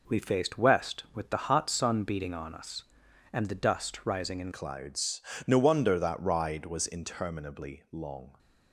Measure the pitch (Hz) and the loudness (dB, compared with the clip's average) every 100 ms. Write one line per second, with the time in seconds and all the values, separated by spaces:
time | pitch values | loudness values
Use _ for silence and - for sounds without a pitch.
0 | - 110 - 98 87 - 123 113 - - | 0 -2 0 0 0 4 6 6 2 -12
1 | - 113 - 107 - 139 - - 123 113 | -12 -12 -4 -4 2 2 2 0 2 2
2 | 101 101 92 85 80 82 - - - - | 0 -2 -4 -6 -10 -12 -12 -14 -14 -20
3 | _ - _ - 101 98 113 98 - - | _ -20 _ -4 -2 2 2 2 -4 -6
4 | 113 95 92 92 92 - 76 67 69 - | -4 -2 -4 -6 -6 -8 -8 -8 -8 -4
5 | - - - - - 131 139 160 113 90 | -4 -6 -10 -8 4 6 8 6 4 4
6 | 85 80 92 85 80 78 80 82 - 85 | 2 0 2 2 0 -4 -6 -4 -4 -6
7 | 80 - 90 80 73 71 71 69 _ 82 | -10 -6 -6 -6 -10 -10 -12 -12 _ -10
8 | 76 67 65 - _ _ _ | -8 -10 -14 -20 _ _ _